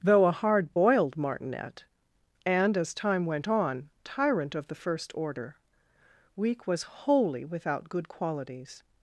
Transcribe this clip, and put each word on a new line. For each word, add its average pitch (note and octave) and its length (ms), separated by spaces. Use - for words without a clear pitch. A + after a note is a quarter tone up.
Though G3 220
a F3 60
hard G3+ 440
boiled F#3 440
martinet - 680
and, F#3+ 300
as E3 180
time F#3 320
went D3+ 220
on, D3 420
tyrant A3 500
of D3 140
the D3+ 60
first E3 400
order, C#3 420
Wieck A3+ 300
was F3 180
wholly F3+ 600
without D#3+ 440
good F3 180
qualities. C3+ 800